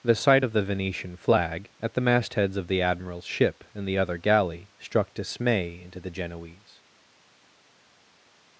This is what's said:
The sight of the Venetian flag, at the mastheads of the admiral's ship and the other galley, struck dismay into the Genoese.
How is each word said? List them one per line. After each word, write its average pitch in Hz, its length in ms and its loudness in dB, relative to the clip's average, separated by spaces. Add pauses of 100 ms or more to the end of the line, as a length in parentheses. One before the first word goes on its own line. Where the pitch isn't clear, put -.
The 117 120 4
sight 135 300 4
of 113 100 -4
the 107 100 2
Venetian 95 540 -4
flag, 87 640 0
at 110 140 -4
the 127 60 -2
mastheads 117 560 0
of 90 120 -4
the 92 120 2
admiral's 90 440 -2
ship - 400 0 (100)
and 101 120 -6
the 95 120 0
other 87 180 0
galley, 92 640 0
struck - 340 0
dismay 95 720 -2
into 90 160 -14
the 90 100 -10
Genoese. 85 760 -12 (1800)